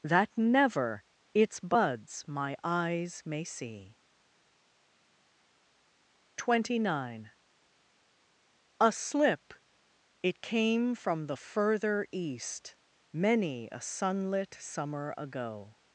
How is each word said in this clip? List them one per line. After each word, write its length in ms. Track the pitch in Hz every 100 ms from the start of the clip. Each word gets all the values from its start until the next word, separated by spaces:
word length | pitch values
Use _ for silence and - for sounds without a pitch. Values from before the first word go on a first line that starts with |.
That 280 | 151 175 208
never 680 | - 226 262 269 156 120 107 _ _ _
its 280 | 208 220 -
buds 640 | 180 233 180 120 104 - -
my 280 | 143 139 139
eyes 580 | 170 175 170 170 175 -
may 200 | 160 151
see? 540 | 165 - 120 107 95 113 _ _ _ _ _ _ _ _ _ _ _ _ _ _ _ _ _ _ _ _ _ _ _ -
Twenty 560 | - 233 220 240 208
nine" 380 | 151 127 113 107 _ _ _ _ _ _ _ _ _ _ _ _ _ _ _
A 100 | 226
slip 640 | - - 285 294 160 _ - _ _ _ _ _ _
it 180 | 185 -
came 540 | - 226 220 226 240 240
from 320 | 190 160 151
the 80 | 139
further 720 | - 220 208 214 214 208 -
East 640 | 185 165 123 - - - _ _ _ _
Many 560 | 151 202 233 175 123 113
a 100 | 120
sunlit 760 | - - 190 196 190 196 196 -
summer 540 | - - 147 147 147 -
ago." 600 | 143 131 117 107 101 - _